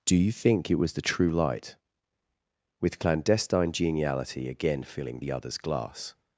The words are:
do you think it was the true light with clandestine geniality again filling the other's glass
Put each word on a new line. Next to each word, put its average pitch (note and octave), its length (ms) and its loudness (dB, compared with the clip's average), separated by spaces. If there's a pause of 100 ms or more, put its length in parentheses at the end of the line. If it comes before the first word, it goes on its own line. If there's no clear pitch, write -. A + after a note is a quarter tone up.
do F#2 100 4
you F#2 160 4
think A2+ 380 2
it E2+ 100 2
was E2 140 0
the - 80 -4
true - 280 2
light D#2 460 -2 (1040)
with - 180 -2
clandestine F2 720 2
geniality C#2+ 800 -2
again C#2 320 -2
filling B1+ 380 -8
the C2+ 160 -6
other's B1 240 -8
glass - 580 -6 (220)